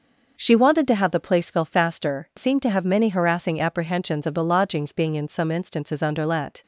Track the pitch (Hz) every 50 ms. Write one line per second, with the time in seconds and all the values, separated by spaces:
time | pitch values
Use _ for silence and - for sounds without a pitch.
0 | _ _ _ _ _ _ _ - - - 233 220 254 277 311 330 285 247 233 196
1 | 202 175 - 165 - - 190 175 170 - - 175 160 - - 180 170 170 - -
2 | - 151 139 135 135 _ _ - - 254 269 277 - 240 190 196 170 185 180 214
3 | 226 220 180 190 170 170 170 175 - 180 160 - 156 165 _ 175 165 165 180 180
4 | 180 - 160 151 147 156 147 170 165 170 175 185 202 202 - 151 147 143 - -
5 | 160 160 151 151 147 147 - - 165 160 160 170 185 - - 156 143 - 156 143
6 | 160 151 151 160 151 156 165 156 139 131 _ - _